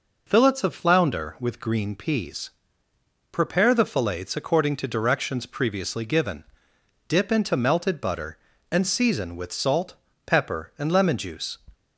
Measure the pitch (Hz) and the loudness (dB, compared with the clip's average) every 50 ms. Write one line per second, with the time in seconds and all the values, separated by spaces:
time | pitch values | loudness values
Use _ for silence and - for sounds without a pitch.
0 | _ _ _ _ _ _ - 220 254 269 269 269 - 170 - - - 170 175 185 | _ _ _ _ _ _ 4 6 6 6 4 2 -2 -4 -4 0 2 4 6 6
1 | 175 147 110 82 78 76 - - 123 120 113 - - 113 113 110 104 104 101 - | 6 4 0 -2 -6 -6 -8 -4 -4 -4 -4 -2 -2 0 0 0 0 -2 -6 -6
2 | - 165 151 120 87 71 - - - - _ _ _ _ _ _ _ _ _ _ | -4 -2 -2 -2 -2 -6 -10 -12 -12 -12 _ _ _ _ _ _ _ _ _ _
3 | _ _ _ _ _ _ - - 165 - - 180 202 240 254 226 214 - - 143 | _ _ _ _ _ _ -2 -2 -2 0 2 2 4 4 4 2 0 2 0 0
4 | 120 107 92 85 95 - - 151 - - 170 160 151 147 143 - - 120 - 113 | 0 0 -2 -4 -6 -6 -8 -8 -2 0 2 2 2 0 -2 -2 -4 -4 -2 0
5 | 110 120 135 - - - 135 123 - - - - 135 113 95 98 90 - - 117 | 2 0 0 0 -2 -4 -4 -6 -6 -8 -4 -2 -2 -2 -2 -4 -6 -6 -6 -6
6 | 113 110 151 160 147 104 82 76 - _ _ _ _ _ _ _ _ _ _ _ | -4 0 0 0 0 -2 -8 -10 -12 _ _ _ _ _ _ _ _ _ _ _
7 | _ _ 147 180 202 196 226 220 202 - 175 139 117 127 156 170 - 190 180 135 | _ _ 0 0 2 2 0 0 2 2 0 2 4 2 2 2 2 -2 -2 -2
8 | - 98 87 80 78 78 78 _ _ _ _ _ _ _ - 180 190 185 - - | -2 -4 -4 -4 -6 -10 -12 _ _ _ _ _ _ _ 0 0 0 0 0 0
9 | 247 240 185 113 92 85 87 85 90 87 - - - 135 135 165 185 - - _ | 2 0 2 0 -4 -6 -6 -8 -8 -8 -6 -2 0 0 0 0 -2 -6 -14 _
10 | _ _ _ _ _ - 170 151 135 - 90 80 78 - _ - 147 156 170 190 | _ _ _ _ _ 2 2 2 2 0 -6 -6 -6 -10 _ -6 -4 2 2 4
11 | 196 175 135 107 - 90 80 - - - - - _ - - _ _ _ _ | 4 4 0 -2 -4 -8 -8 -8 -10 -10 -10 -12 _ -20 -20 _ _ _ _